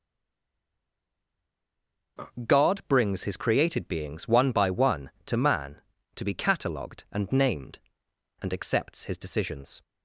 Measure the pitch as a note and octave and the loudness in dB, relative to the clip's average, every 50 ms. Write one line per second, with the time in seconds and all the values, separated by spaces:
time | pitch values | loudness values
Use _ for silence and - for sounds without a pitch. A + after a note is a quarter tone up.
0 | _ _ _ _ _ _ _ _ _ _ _ _ _ _ _ _ _ _ _ _ | _ _ _ _ _ _ _ _ _ _ _ _ _ _ _ _ _ _ _ _
1 | _ _ _ _ _ _ _ _ _ _ _ _ _ _ _ _ _ _ _ _ | _ _ _ _ _ _ _ _ _ _ _ _ _ _ _ _ _ _ _ _
2 | _ _ _ - C3 - _ B2 A#2+ - D3 C#3 D3 E3 G3+ G3 - _ C#3 B2+ | _ _ _ -16 -16 -12 _ -10 2 4 6 6 6 4 2 -2 0 _ 4 4
3 | A2+ G2+ G2 F#2 - G#2 F#2+ - - A#2 A2+ C3 D#3+ E3+ - A2 E2+ _ F2+ D#2+ | 4 4 0 -2 -2 -4 -4 -2 2 2 4 4 2 2 -2 -4 -4 _ -4 -4
4 | D2+ C#2+ D2 E2+ - - A2+ A#2+ C3+ C3+ G#2+ A2 G2+ F#2+ F#2 G#2 C3 C3 F2+ D2 | -4 -6 -6 -8 -2 2 4 4 4 4 2 2 2 2 2 2 2 2 2 -2
5 | C2+ C2 _ _ _ - A#2+ A2+ C3+ D3 A#2 D#2 C#2 C#2+ C#2+ - _ _ _ _ | -6 -14 _ _ _ -2 0 2 2 2 0 0 -4 -8 -12 -16 _ _ _ _
6 | _ _ _ - G2+ G2+ F#2+ - - G3 F#3 - - F#2+ D#2 C#2+ B1+ A1+ - - | _ _ _ -6 -4 -4 -4 -2 0 0 0 0 -2 -4 -4 -4 -6 -8 -12 -18
7 | - _ - G#2 G2+ - B2+ C3+ C#3 C3 F#2 D2 C2 - - - _ _ _ _ | -20 _ -2 -2 -2 2 2 2 2 2 0 -4 -8 -12 -16 -20 _ _ _ _
8 | _ _ _ _ _ _ _ _ - F#2+ F#2 F#2 - - - A2+ - - - - | _ _ _ _ _ _ _ _ -6 -4 -4 -4 -2 -2 -2 -2 -2 -4 -10 -8
9 | - - F#2 - - F#2+ - A#2 F#2+ - D#2 C#2 C2+ - - - _ _ _ _ | -6 -6 -6 -6 -6 -4 -2 -2 -2 -2 -6 -8 -6 -8 -8 -8 _ _ _ _